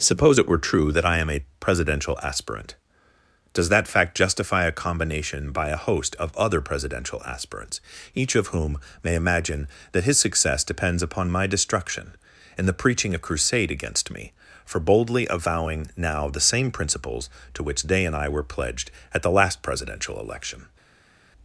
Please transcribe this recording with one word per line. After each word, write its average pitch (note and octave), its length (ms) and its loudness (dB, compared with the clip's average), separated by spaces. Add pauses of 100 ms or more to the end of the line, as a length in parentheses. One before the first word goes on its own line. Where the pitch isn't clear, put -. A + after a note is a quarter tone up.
"Suppose C3 380 6
it - 100 4
were E2+ 100 4
true D2+ 360 2
that E2 100 2
I E2+ 140 2
am D#2 120 0
a C#2+ 140 -4 (160)
Presidential D2+ 600 0
aspirant; - 540 -8 (760)
does E2+ 160 2
that G#2 180 4
fact F2+ 300 2
justify F#2+ 480 2
a E2+ 80 2
combination D2+ 800 -4
by D2+ 160 -2
a D#2 160 -4
host D#2+ 320 0
of E2 220 -6
other G2 240 2
Presidential C#2 640 -6
aspirants, - 580 -12 (320)
each B2+ 200 -2
of G#2 140 4
whom D#2 300 -2 (260)
may E2+ 100 0
imagine E2 540 0 (240)
that F#2 140 0
his C#3 120 4
success C#2+ 460 2
depends F2 380 -2
upon F2+ 280 -2
my F#2 160 0
destruction, - 680 -4 (400)
and F#2 100 -2
the F#2 60 4
preaching A2 420 0
a E2+ 40 -4
crusade E2 520 0
against B1 400 -4
me G#1 220 -14 (320)
for - 160 -4
boldly A2+ 480 4
avowing D#2+ 720 -2
now D2+ 320 -2
the C#2+ 100 -6
same B2 320 2
principles A#1+ 560 -4 (240)
to - 100 -10
which D2 200 -4
they F#2 240 2
and D#2 100 -2
I D2 140 -2
were D2 140 -2
pledged - 480 -6 (220)
at - 80 0
the F2 100 2
last G2 300 4
Presidential - 560 -6
election! - 520 -12 (760)